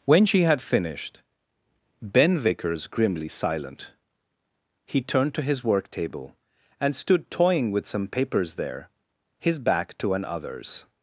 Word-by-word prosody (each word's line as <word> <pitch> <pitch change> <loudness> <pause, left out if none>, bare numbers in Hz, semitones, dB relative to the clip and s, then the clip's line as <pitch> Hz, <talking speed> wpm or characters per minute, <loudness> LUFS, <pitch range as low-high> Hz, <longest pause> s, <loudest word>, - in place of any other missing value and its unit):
When 160 +9 +8
she 195 -3 +5
had 155 -5 +4
finished, 85 - -3 0.8
Ben 160 - +4
Vickers 85 - -1
grimly 95 -9 0
silent. 75 -3 -4 0.9
He 140 - 0
turned 135 +3 0
to 155 - -2
his 135 -3 -1
work 100 -4 +1
table 70 -5 -7 0.4
and 140 0 0
stood 180 -4 +2
toying 175 - +2
with 100 - -1
some 100 -1 -3
papers 100 -8 -1
there, - - -7 0.5
his 165 -2 0
back 85 -8 0
to 100 - -1
an 95 +1 -2
others. - - -7
120 Hz, 140 wpm, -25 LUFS, 90-150 Hz, 0.9 s, When